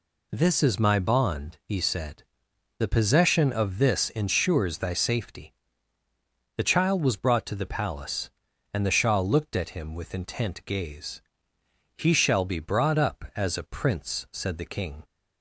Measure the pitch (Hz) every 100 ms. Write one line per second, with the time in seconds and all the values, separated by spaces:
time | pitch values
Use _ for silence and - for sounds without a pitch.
0 | _ _ _ 107 175 - 139 101 107 104
1 | 92 127 113 73 76 - _ 101 - 90
2 | 76 - _ _ _ _ _ _ 110 117
3 | 104 143 175 - 143 113 101 95 135 92
4 | - 113 101 - - 160 92 80 90 87
5 | - 120 - - 78 _ _ _ _ _
6 | _ _ _ _ _ - 107 175 190 190
7 | 143 110 127 120 - 101 98 - 101 73
8 | 76 - - _ _ _ _ 104 98 -
9 | 120 104 95 143 - 98 82 87 78 82
10 | 82 95 87 - 110 - - 98 80 73
11 | - - _ _ _ _ _ _ _ -
12 | 160 165 - 107 92 85 78 104 147 151
13 | 131 - - - 95 85 - - 143 85
14 | - - - - 98 82 85 - 90 73
15 | - _ _ _